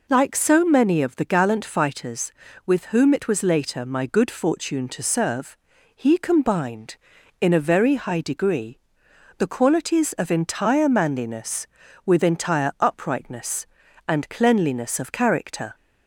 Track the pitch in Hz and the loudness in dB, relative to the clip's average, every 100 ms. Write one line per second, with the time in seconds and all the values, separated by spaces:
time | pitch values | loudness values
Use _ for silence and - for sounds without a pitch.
0 | _ 254 277 - - 302 349 277 220 165 | _ 0 2 -2 2 4 6 4 4 2
1 | 131 - 156 180 190 214 - 180 147 - | 0 -4 0 2 2 0 -2 -2 -2 -2
2 | 127 117 - _ - - - 180 - 226 | -12 -10 -12 _ -20 -14 -2 -2 2 2
3 | 277 285 - 208 185 160 139 143 123 131 | 4 2 0 -2 2 0 -2 -8 -6 -6
4 | 131 208 233 - 170 - - 139 127 - | -2 0 0 -2 -4 -4 -6 -6 -6 -8
5 | - - 190 120 135 - _ _ _ _ | -4 -2 -2 -2 -8 -20 _ _ _ _
6 | 269 349 - 339 247 185 127 113 110 - | 0 2 2 2 2 0 -4 -10 -16 -20
7 | _ _ _ _ 180 170 151 175 247 269 | _ _ _ _ 2 2 4 4 4 0
8 | - 170 156 131 196 156 110 - _ _ | -2 -4 -4 -2 -2 -2 -6 -16 _ _
9 | _ _ _ _ 175 - 254 320 - 330 | _ _ _ _ -6 2 2 2 2 0
10 | 302 - 170 165 170 - 208 285 302 233 | 0 -4 -2 0 -2 -2 0 2 2 2
11 | 160 127 117 113 - - - _ - - | 0 -2 -6 -8 -8 -10 -12 _ -20 -10
12 | - 175 175 165 - 156 139 _ 147 - | 0 2 4 0 0 0 0 _ -2 -2
13 | - 127 - 120 - - - _ _ _ | -6 -6 -6 -14 -10 -10 -12 _ _ _
14 | - 156 - - 233 226 160 123 117 - | -4 -2 -4 0 2 4 2 -2 -6 -8
15 | 139 - 240 160 - - 107 - _ _ | -8 -2 0 0 -4 -12 -12 -14 _ _